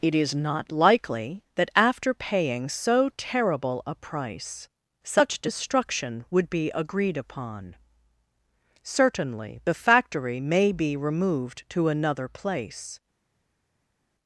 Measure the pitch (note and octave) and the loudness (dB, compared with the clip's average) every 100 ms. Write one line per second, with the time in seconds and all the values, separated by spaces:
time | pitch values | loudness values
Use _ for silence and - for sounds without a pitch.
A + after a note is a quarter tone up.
0 | D#3+ D#3 D3 D3 D3+ D3+ - D#3 F3 A#3+ | 2 2 2 0 -2 -4 -4 4 6 6
1 | - A#2 A2 F#3 _ - F3 - A#3 B3+ | 2 -6 -4 -10 _ -2 2 4 4 2
2 | C4 B3 - G3 D3+ A#2+ C3+ - - A#3+ | -2 -2 0 0 2 0 -4 -4 2 4
3 | C4+ - - B3+ A3 C#3+ C3 B2 - D#3+ | 2 -2 -4 0 2 0 -2 -4 -6 -10
4 | - D3+ B2 E2 - - - _ _ _ | -8 -6 -6 -8 -12 -14 -18 _ _ _
5 | - - F#3+ - A#3 - - C4+ - - | 2 4 4 2 -4 -6 0 0 0 -6
6 | C3 A#2 - F#3 F3 E3+ D#3 - D#3+ G3 | -6 -8 0 0 2 -2 -2 -4 -4 -2
7 | G3 D3 - - A#2+ G#2+ F#2 - _ _ | -2 -2 -8 -10 -10 -10 -14 -18 _ _
8 | _ _ _ _ _ _ _ _ - - | _ _ _ _ _ _ _ _ -6 2
9 | C4 - C#3 A2 G#2+ A#2 - D#3+ - B3 | 2 2 -6 -6 -10 -4 -4 0 4 4
10 | - D3+ B2+ B2 C#3+ F3 G3+ F3 D#3 C#3+ | 4 -6 -4 -4 0 2 2 2 -2 0
11 | D3 D#3+ F#3+ D3 B2 - - F3+ D#3+ D3+ | -2 0 0 0 -4 -10 -6 0 0 2
12 | D#3 C3+ B2+ - G3+ E3+ G#2 - - - | 0 -2 -8 -6 -4 -4 -6 -12 -16 -18
13 | _ _ _ _ _ _ _ _ _ _ | _ _ _ _ _ _ _ _ _ _
14 | _ _ | _ _